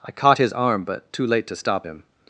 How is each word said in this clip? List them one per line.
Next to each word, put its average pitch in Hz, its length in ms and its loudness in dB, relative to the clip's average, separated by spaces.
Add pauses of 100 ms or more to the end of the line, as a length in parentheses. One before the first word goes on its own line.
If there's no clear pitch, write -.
I - 80 -12
caught 139 280 4
his 127 160 2
arm, 117 300 0
but - 280 -8
too 135 140 -4
late 113 220 0
to 98 80 -8
stop 98 320 -4
him. 78 200 -14 (260)